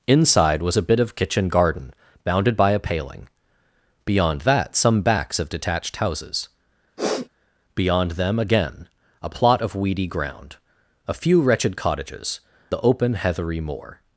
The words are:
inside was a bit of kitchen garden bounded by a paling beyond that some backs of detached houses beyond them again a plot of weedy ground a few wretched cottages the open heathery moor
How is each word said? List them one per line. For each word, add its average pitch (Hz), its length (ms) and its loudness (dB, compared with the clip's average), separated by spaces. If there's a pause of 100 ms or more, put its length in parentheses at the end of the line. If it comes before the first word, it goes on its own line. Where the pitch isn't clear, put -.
inside 90 540 4
was 87 140 -2
a 107 60 4
bit 113 180 2
of 120 160 -2
kitchen 92 320 -2
garden 85 460 0 (300)
bounded 95 320 0
by 98 160 4
a 104 80 0
paling 69 480 -8 (760)
beyond 85 380 2
that 131 340 0
some 113 260 4
backs 95 360 0
of 80 120 -4
detached - 480 -6
houses - 520 -6 (1300)
beyond 90 380 0
them 92 260 -2
again 95 480 -2 (360)
a 87 60 -6
plot 123 340 2
of 101 120 -6
weedy 98 320 -2
ground 71 500 -8 (500)
a - 80 -4
few 175 260 4
wretched 123 360 2
cottages - 640 -6 (300)
the - 100 -2
open 123 320 2
heathery 82 480 -2
moor 62 400 -10 (160)